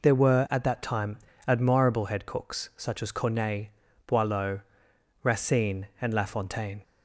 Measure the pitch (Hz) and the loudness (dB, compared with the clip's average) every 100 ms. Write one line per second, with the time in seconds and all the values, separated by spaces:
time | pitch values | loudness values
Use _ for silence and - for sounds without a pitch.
0 | 147 131 135 127 131 135 127 120 - 113 | 4 6 6 4 2 0 -2 -4 -4 -4
1 | 104 104 - _ - 120 123 127 127 113 | -4 -6 -18 _ -2 2 4 4 4 2
2 | 98 104 - - - - - - - - | -2 -6 -4 -8 -8 -12 -12 -10 -8 -6
3 | 107 - 120 113 107 104 104 _ _ _ | -6 -2 -2 0 -2 -4 -8 _ _ _
4 | - 120 107 101 98 98 _ _ _ _ | 0 0 2 0 -2 -4 _ _ _ _
5 | _ _ 127 113 - 127 107 95 98 _ | _ _ -2 -2 0 0 2 -4 -10 _
6 | 120 110 98 110 95 - 104 101 - _ | -2 -2 -2 -6 -6 -6 -6 -10 -16 _